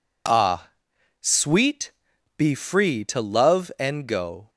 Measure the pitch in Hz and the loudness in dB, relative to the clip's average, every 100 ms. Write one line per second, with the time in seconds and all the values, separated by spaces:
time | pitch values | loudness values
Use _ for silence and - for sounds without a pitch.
0 | _ _ - 113 98 87 - _ _ _ | _ _ 2 4 4 0 -8 _ _ _
1 | _ _ - - 147 175 269 294 - _ | _ _ -2 -2 2 2 2 -2 -14 _
2 | _ _ _ - 151 135 - 190 202 117 | _ _ _ -2 -2 -2 -2 0 0 -2
3 | 104 131 107 110 139 185 180 - 135 147 | -4 -6 -2 4 4 4 -2 -6 -6 -6
4 | 127 101 87 90 104 | -4 -4 -4 -10 -18